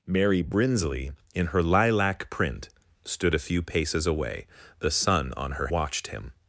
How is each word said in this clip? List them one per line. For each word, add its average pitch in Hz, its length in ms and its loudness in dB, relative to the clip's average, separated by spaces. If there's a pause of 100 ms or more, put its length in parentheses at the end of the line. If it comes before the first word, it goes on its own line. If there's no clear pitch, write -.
Mary 95 340 4
Brinsley, 82 720 0 (240)
in 90 120 0
her 90 140 2
lilac 98 680 2
print, 64 380 -4 (360)
stood 87 300 0
a 76 40 0
few 87 220 0
paces 80 460 -2
away, 69 400 -4 (320)
the - 120 0
sun 76 460 0
on 67 160 -6
her 69 160 -4
watched 80 380 -2
him. 57 280 -12 (140)